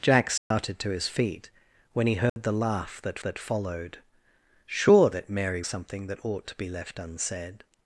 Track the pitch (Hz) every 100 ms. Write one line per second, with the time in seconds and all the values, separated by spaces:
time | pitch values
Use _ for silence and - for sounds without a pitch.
0 | - 131 - - _ 110 - 95 104 92
1 | - - 113 82 - _ _ _ _ 127
2 | 117 101 120 117 113 107 113 101 - -
3 | 98 - 101 - - 110 98 85 85 -
4 | _ _ _ _ _ _ - - - 208
5 | 143 90 - 101 95 90 87 95 87 98
6 | 98 98 113 101 - - 92 90 87 -
7 | 85 82 - 92 87 104 - _